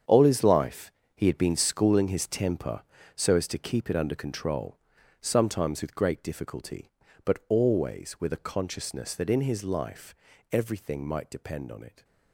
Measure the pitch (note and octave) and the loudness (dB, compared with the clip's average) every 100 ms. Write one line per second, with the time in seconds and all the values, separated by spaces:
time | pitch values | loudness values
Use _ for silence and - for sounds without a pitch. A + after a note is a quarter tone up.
0 | - A#2 C#3+ B2 G#2+ E2 C2 - - _ | 6 8 8 6 6 6 4 -8 -20 _
1 | _ _ F#2+ D#2+ F2+ E2+ - - G#2+ G#2 | _ _ 2 4 2 2 -2 2 4 4
2 | G2 F#2 - - F#2+ F2+ - A1 _ _ | 2 -2 -6 -2 -2 -2 -6 -8 _ _
3 | - - - F2 - - - A#2 - E2+ | -20 -4 4 4 2 -8 -2 -4 0 -2
4 | D2+ C#2+ D2 - E2 C#2 G1+ _ _ _ | -2 -4 -8 -6 -4 -4 -6 _ _ _
5 | _ _ - A#2+ A2+ - D#2 D2+ D#2+ - | _ _ 0 2 2 0 -2 -2 -8 -2
6 | F#2 - - D2+ - C2+ - - - _ | -2 0 -8 -8 -10 -10 -12 -14 -16 _
7 | _ _ - F#2+ _ A2 B2 G#2 C2 G1+ | _ _ -2 -2 _ 4 4 2 0 -6
8 | G1+ - E2 D2 - G2 F#2 - - C#2 | -14 -6 -6 -6 -6 -6 -6 -8 -8 -10
9 | A#1+ - F2 B2+ C3+ G#2+ G2 F2 A1+ - | -10 -6 0 0 0 -4 -4 -4 -6 -12
10 | - - _ _ _ A2+ A2+ G#2+ - C#2+ | -20 -20 _ _ _ -2 -2 -8 -6 -8
11 | C#2+ D#2 - - - D2+ C2 A1 A1+ _ | -4 -6 -8 -14 -10 -10 -10 -14 -18 _
12 | _ _ _ | _ _ _